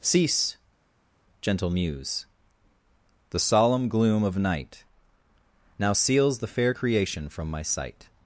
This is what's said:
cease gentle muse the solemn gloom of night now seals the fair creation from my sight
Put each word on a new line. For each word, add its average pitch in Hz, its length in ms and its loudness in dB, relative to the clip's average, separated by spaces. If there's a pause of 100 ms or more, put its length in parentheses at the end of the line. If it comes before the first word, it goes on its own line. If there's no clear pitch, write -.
cease - 540 0 (840)
gentle 92 300 0
muse 80 560 -4 (1040)
the 87 80 -4
solemn 120 500 2
gloom 110 340 2
of 98 140 0
night 90 480 -4 (920)
now 101 160 2
seals 135 480 2
the 113 80 -6
fair 123 260 0
creation 104 560 0
from 78 240 -6
my 78 120 -4
sight - 440 -8 (180)